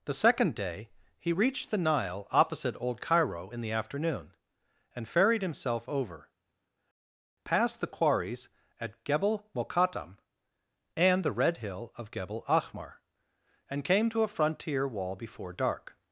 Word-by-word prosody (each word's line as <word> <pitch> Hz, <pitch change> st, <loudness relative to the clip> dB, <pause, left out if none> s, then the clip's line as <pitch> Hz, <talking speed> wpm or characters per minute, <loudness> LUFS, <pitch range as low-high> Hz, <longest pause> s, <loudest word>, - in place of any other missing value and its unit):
The -, -, -2 dB
second -, -, +5 dB
day 110 Hz, +2 st, -5 dB, 0.3 s
he 170 Hz, -, -1 dB
reached 220 Hz, +11 st, +1 dB
the 210 Hz, -, +2 dB
Nile 100 Hz, -, 0 dB
opposite 155 Hz, -7 st, +3 dB
Old 125 Hz, 0 st, -3 dB
Cairo 155 Hz, -, +1 dB
in 120 Hz, 0 st, -7 dB
the 110 Hz, -1 st, -3 dB
afternoon, 140 Hz, +9 st, -3 dB, 0.6 s
and 115 Hz, -2 st, -7 dB
ferried 200 Hz, -, +4 dB
himself 135 Hz, -10 st, -2 dB
over, 125 Hz, -, -4 dB, 1.1 s
passed -, -, +2 dB
the -, -, -2 dB
quarries -, -, 0 dB, 0.3 s
at -, -, -8 dB
Gebel 205 Hz, +8 st, 0 dB
Mokattam, 175 Hz, -, 0 dB, 0.8 s
and 185 Hz, +2 st, +5 dB
the -, -, +1 dB
red 170 Hz, -, +2 dB
hill 105 Hz, +2 st, -8 dB
of 115 Hz, -3 st, -11 dB
Gebel 105 Hz, +5 st, -6 dB
Ahmar, -, -, -1 dB, 0.7 s
and 140 Hz, 0 st, -4 dB
came 200 Hz, +8 st, +4 dB
to 225 Hz, 0 st, +1 dB
a 220 Hz, -, +3 dB
frontier 155 Hz, -6 st, 0 dB
wall 95 Hz, -7 st, -4 dB
before 95 Hz, -4 st, -10 dB
dark. -, -, -3 dB
140 Hz, 140 wpm, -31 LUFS, 110-180 Hz, 1.1 s, second